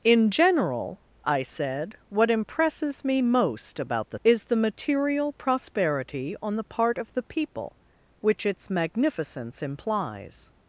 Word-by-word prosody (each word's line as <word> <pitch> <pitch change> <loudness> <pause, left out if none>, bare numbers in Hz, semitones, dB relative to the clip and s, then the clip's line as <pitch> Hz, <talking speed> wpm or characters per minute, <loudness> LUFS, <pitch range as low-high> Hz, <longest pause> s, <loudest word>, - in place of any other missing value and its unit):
"In 230 -2 +7
general," 345 - +3 0.2
I 140 -3 +1
said, 145 - -5
"what 225 +3 +4
impresses 290 +6 0
me 265 0 +2
most 245 0 +1
about - - -3
the - - -9
is 230 -2 +6
the 240 - +1
material 285 +6 +1
prosperity 155 - -1
on 210 0 -2
the 220 - -3
part 230 +3 0
of 230 - -7
the 255 - -2
people 310 +5 -6 0.4
which 215 0 +2
its 200 -1 -3
magnificence 165 - -2
implies." 140 - -5
220 Hz, 135 wpm, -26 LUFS, 160-260 Hz, 0.4 s, In